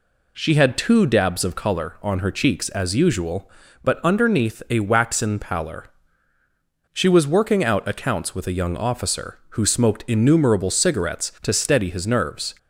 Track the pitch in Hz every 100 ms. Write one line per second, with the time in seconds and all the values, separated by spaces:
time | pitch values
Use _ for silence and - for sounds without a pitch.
0 | _ _ _ - - 151 135 - - 233
1 | 170 110 92 87 92 - 110 87 80 -
2 | 104 95 95 - - 85 - 101 92 107
3 | 180 101 82 92 - - - _ - -
4 | 165 202 233 190 113 - - 120 101 113
5 | 120 - 107 104 - 87 80 80 - _
6 | _ _ _ _ _ _ _ _ _ -
7 | 185 175 143 175 220 202 120 101 - -
8 | 139 95 82 95 95 90 87 87 120 120
9 | 92 - - - _ - 104 - 117 101
10 | - 110 123 165 135 104 92 - 185 110
11 | 85 - - - - - - 139 92 87
12 | 95 120 76 - - -